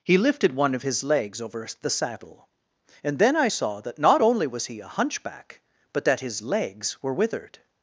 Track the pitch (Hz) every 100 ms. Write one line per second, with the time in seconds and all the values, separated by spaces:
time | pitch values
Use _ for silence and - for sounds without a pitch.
0 | - 185 254 285 196 131 143 131 139 123
1 | 135 151 104 107 113 113 - - 143 -
2 | 131 110 85 - _ _ _ _ _ -
3 | 147 139 226 320 247 - 117 104 113 135
4 | 151 302 220 240 147 117 - 110 95 -
5 | 277 - - 127 - - _ _ _ 147
6 | 143 131 127 104 110 208 123 101 - -
7 | 135 135 226 117 80 - _ _